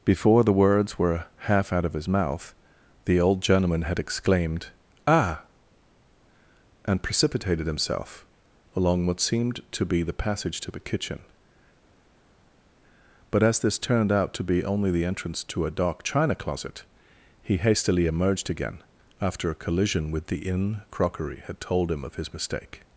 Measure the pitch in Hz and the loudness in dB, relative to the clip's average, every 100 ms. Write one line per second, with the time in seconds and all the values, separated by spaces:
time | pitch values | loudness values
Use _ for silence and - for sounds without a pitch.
0 | - 95 110 117 110 98 98 101 101 - | 2 4 6 6 6 6 6 4 0 0
1 | 87 85 - - - 101 95 90 85 76 | 0 0 -6 -10 0 0 2 0 0 -4
2 | 85 98 80 78 - - _ _ _ _ | 0 0 0 -4 -10 -20 _ _ _ _
3 | - 87 87 98 98 95 90 82 80 85 | 2 4 4 2 4 4 4 0 -2 -4
4 | 78 - - 92 82 82 - _ _ _ | -4 -2 2 2 2 -4 -8 _ _ _
5 | - 160 101 78 - _ _ _ _ _ | 2 2 2 -4 -14 _ _ _ _ _
6 | _ _ _ _ _ _ _ _ - 92 | _ _ _ _ _ _ _ _ -2 -2
7 | - - 151 113 95 82 80 76 - - | -2 0 0 0 -2 -2 -2 -4 -4 -4
8 | - - - _ _ _ _ - 90 90 | -6 -16 -20 _ _ _ _ 0 2 2
9 | 87 87 - 117 123 120 - - 95 87 | 0 0 -2 0 -2 -4 -12 -6 0 0
10 | 82 - 110 101 90 - - 87 - 104 | 0 -4 -4 -4 -6 -6 -10 -12 -6 -6
11 | - - - _ _ _ _ _ _ _ | -6 -10 -12 _ _ _ _ _ _ _
12 | _ _ _ _ _ _ _ _ _ _ | _ _ _ _ _ _ _ _ _ _
13 | _ _ _ 104 110 113 110 - - 120 | _ _ _ 4 4 4 0 -2 0 2
14 | 104 101 90 - 92 90 95 101 101 85 | 4 2 0 -4 0 0 0 0 2 2
15 | 85 95 85 82 - - 78 80 90 80 | 0 -4 -8 -8 -8 -4 -4 -2 -2 -2
16 | - 139 156 98 - 71 67 - - _ | -2 0 0 -2 -6 -8 -10 -14 -20 _
17 | _ _ _ _ - 92 113 107 - 90 | _ _ _ _ -4 0 2 2 2 2
18 | 85 80 95 98 - 82 58 - - _ | 2 2 0 0 -4 -6 -6 -10 -20 _
19 | _ _ 95 - 87 78 - 87 101 85 | _ _ -4 -2 -4 -4 -2 0 2 0
20 | 78 80 - 76 95 92 98 107 - - | -2 -4 -4 -6 -2 -2 -2 -4 -10 -2
21 | 87 - 76 65 - - - 90 85 78 | -2 -2 -8 -8 -12 -12 -2 0 0 -2
22 | 67 - 78 - - - - - - | -6 -8 -10 -8 -8 -8 -10 -20 -20